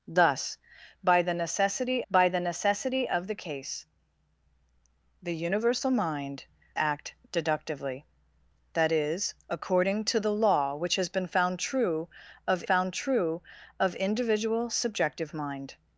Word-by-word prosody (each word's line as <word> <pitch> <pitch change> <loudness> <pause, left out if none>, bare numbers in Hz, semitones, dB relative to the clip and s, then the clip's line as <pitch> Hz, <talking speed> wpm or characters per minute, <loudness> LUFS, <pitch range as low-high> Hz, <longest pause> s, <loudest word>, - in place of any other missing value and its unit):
Thus - - +3 0.5
by 180 -1 +7
the 175 0 -1
necessity 200 +9 0
by 185 -1 +7
the 180 0 -1
necessity 205 +9 0
of 175 +1 -1
the 215 - -3
case 140 -8 -7 1.4
the 170 -1 -4
Universal 225 +10 +1
Mind 145 - -2 0.3
act 150 -1 -1 0.2
deductively, 155 -4 -2 0.7
that 160 0 +3
is, 160 +5 +1
according 185 +5 +1
to 225 - +3
the 210 0 0
law 170 -10 +3
which 175 +4 +1
has 185 -2 +1
been 185 -1 -2
found 180 0 +2
true 175 - 0 0.4
of 185 -2 +1
found 185 -1 +2
true 180 - 0 0.4
of 190 -2 +1
individual 225 +2 0
subjective 165 -9 -1
mind. 140 -2 -6
180 Hz, 125 wpm, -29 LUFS, 160-210 Hz, 1.4 s, by